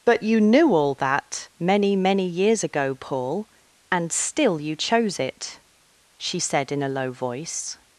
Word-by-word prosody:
"But 235 -3 +4
you 220 +1 +3
knew 265 +10 +6
all 145 -3 +2
that, 135 +1 -2
many, 200 +3 +2
many 190 0 +2
years 195 +4 +1
ago, 140 -4 -2
Paul 135 - -5 0.4
and 170 -3 0
still 245 - +1
you 155 +1 -6
chose 220 +2 +1
it," 130 0 -6 0.6
she 180 - -4
said 145 -3 -1
in 145 0 -2
a 135 - -2
low 135 -1 -4
voice. 130 +5 -6
170 Hz, 160 wpm, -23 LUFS, 140-205 Hz, 0.6 s, knew